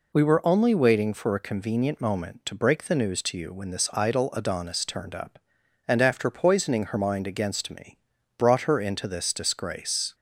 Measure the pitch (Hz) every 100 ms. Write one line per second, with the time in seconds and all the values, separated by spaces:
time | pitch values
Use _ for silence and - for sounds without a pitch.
0 | _ 147 151 160 170 190 240 208 123 110
1 | 107 104 117 101 - 104 110 113 135 151
2 | 117 95 85 - - 101 117 156 - 160
3 | 104 90 - 92 82 92 98 90 - -
4 | 107 123 127 - 107 92 87 - - 95
5 | 87 92 - _ _ _ _ _ - 120
6 | 127 120 123 - 175 190 - 113 101 107
7 | 101 98 95 92 104 92 - - - _
8 | _ _ _ - 117 127 - 143 101 98
9 | 107 87 - - - - 92 82 - -
10 | - _